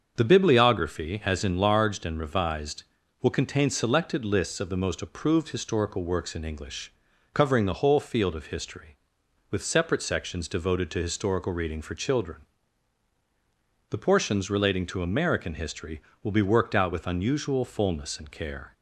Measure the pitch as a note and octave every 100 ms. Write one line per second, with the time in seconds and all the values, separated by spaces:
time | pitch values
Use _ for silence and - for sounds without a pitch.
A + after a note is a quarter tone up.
0 | _ - A2+ F#3+ F#3+ A#2+ A#2+ G#2 D#2 -
1 | D#2 G#2+ G2+ F#2 G2+ F2+ G#2 G#2+ A2 F#2+
2 | - D#2+ D#2 F#2+ E2+ D#2 D2+ - _ _
3 | _ _ B2+ - C3 C#3+ C#3+ - A2+ D3
4 | E3+ D#3+ G#2+ G2+ E2 - F2+ F#2 F#2 E2+
5 | - - D3+ D#3+ D#3 A#2 - A2 G#2 G2+
6 | E2+ F2+ - E2 D#2+ D2 C2 - - _
7 | _ _ _ - D3 B2+ G2 F2+ C#3+ D3
8 | - A#2+ F#2+ D#2 - E2 - - D#2+ _
9 | _ _ _ _ _ G2+ - D#3+ E3 D3
10 | - E2 - F2+ D#2+ F#2 F2+ F2+ F2 F2+
11 | F2 - G#2 F#2 G2 F2 E2 D#2 - G2
12 | - B2+ E2+ D#2 _ _ _ _ _ _
13 | _ _ _ _ _ _ _ _ _ A#2
14 | - F#3+ - G#2 F#2 G2+ G2+ F#2 F2+ F#2+
15 | F2 A2 F3 B2 - D#2 D#2+ - E2 D#2
16 | _ _ A2 G#2 G2 A2+ - G#2 F2+ E2+
17 | - F2+ G#2 C#3+ - C3+ A#2+ - G2+ D#2+
18 | C#2+ - D2+ - D#2+ C#2 C#2 _